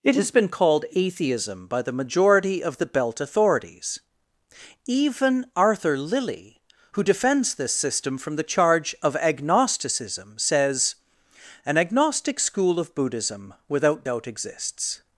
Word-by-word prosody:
It 275 - +4
has - - +1
been 235 -7 +4
called 155 -4 +2
atheism 120 - -2
by 125 +5 -3
the 130 - -5
majority 185 +9 +3
of 165 -7 -5
the - - -2
belt 120 -1 -2
authorities. 210 +9 0 0.9
Even 265 -1 +1
Arthur 175 -9 +3
Lillie, 235 - -5 0.3
who 205 - -1
defends 245 +7 +2
this - - -2
system 135 -1 -1
from 150 +3 -8
the 160 - -2
charge 165 -2 +2
of 150 - +1
agnosticism, 145 - 0
says: 140 +1 +2 0.7
"An 145 +2 0
agnostic 285 - +1
school 180 -5 +1
of 170 0 -6
Buddhism 110 -7 -4 0.2
without 150 +1 +1
doubt 120 -3 -5
exists. 120 -4 -6
160 Hz, 130 wpm, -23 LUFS, 130-200 Hz, 0.9 s, It